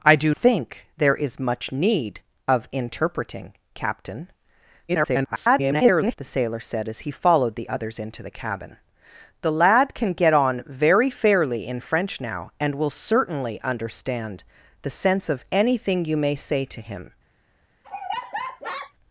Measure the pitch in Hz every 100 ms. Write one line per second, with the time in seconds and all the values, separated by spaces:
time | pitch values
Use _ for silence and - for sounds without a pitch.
0 | 151 156 156 147 247 208 117 - - -
1 | 143 - 143 - 127 120 - 131 190 196
2 | 110 - _ _ - 127 - 135 120 -
3 | 170 - 120 107 98 _ _ - 107 -
4 | - 104 180 _ _ _ _ _ - 180
5 | 302 135 135 - 233 277 269 151 240 175
6 | 202 - 139 139 117 113 - 113 110 110
7 | 147 - 175 160 123 107 - 113 110 113
8 | 110 107 95 - 117 98 - - _ _
9 | - - - _ 160 156 175 226 277 -
10 | 214 175 165 151 135 123 - 131 151 196
11 | 262 - 214 196 143 117 92 123 - 165
12 | 190 - 120 92 90 _ 147 139 151 -
13 | - 226 - 151 123 107 127 120 113 -
14 | - 123 110 92 - _ - _ 139 -
15 | 190 190 - 135 - 190 226 254 - 185
16 | 160 156 147 143 - 139 135 - 110 95
17 | - _ _ _ _ _ _ _ - 807
18 | 740 960 - 855 1017 - - 554 1077 _
19 | _